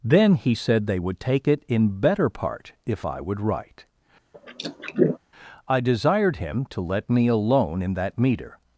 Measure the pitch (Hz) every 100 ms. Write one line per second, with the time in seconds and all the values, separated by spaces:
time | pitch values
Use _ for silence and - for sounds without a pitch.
0 | 113 170 214 165 131 113 - 113 104 95
1 | 87 95 - 135 147 147 - 117 110 98
2 | 139 - 139 - 76 - - _ - 107
3 | 82 - 76 101 104 87 - - - _
4 | _ _ _ - - - - - - -
5 | - - _ - - - - 131 123 117
6 | 147 202 202 104 80 104 135 - 87 95
7 | - 123 120 113 107 135 - 87 92 92
8 | 95 - 127 107 - - _